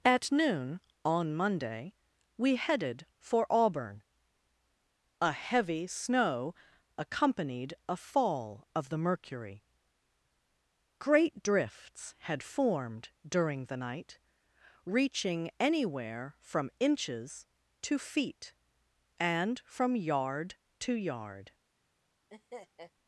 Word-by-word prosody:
At 250 +2 +6
noon 185 - +2 0.3
on 160 -1 +2
Monday 175 - -2 0.4
we 260 +3 +4
headed 240 - 0
for 230 -2 +2
Auburn. 145 - +3 1.2
A - - +5
heavy 180 -9 0
snow 185 - +1 0.4
accompanied 165 - -1
a 180 - -1
fall 160 - -1
of 155 -4 -2
the 160 - -3
mercury. 130 - -3 1.4
Great 295 -6 +5
drifts 205 -2 -1
had - - -3
formed 135 - -1 0.2
during 150 -6 +1
the 135 +1 -7
night, 125 -1 -8 0.7
reaching 190 -6 +1
anywhere 140 - 0
from 150 -5 -3
inches 155 - 0 0.4
to 290 -2 +1
feet, 290 +1 -3 0.6
and 175 +8 +1
from 250 -1 +1
yard 150 - -1 0.2
to 250 - -1
yard. 115 - -6
170 Hz, 90 wpm, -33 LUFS, -, 1.4 s, At